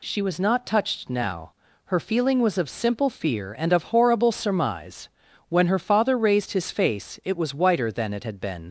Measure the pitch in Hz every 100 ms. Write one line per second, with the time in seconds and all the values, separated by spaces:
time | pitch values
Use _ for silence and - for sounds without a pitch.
0 | - 208 196 170 196 240 - 214 196 -
1 | - 123 107 85 80 _ _ _ _ 180
2 | - 226 247 262 226 190 151 - 233 233
3 | 277 - 160 110 95 117 165 175 - 233
4 | 240 233 233 - 214 190 127 87 85 -
5 | - _ _ _ _ 175 175 190 - 208
6 | 233 254 220 208 - 190 - - 175 104
7 | - - 170 170 156 139 185 170 113 107
8 | 110 101 117 98 101 87 82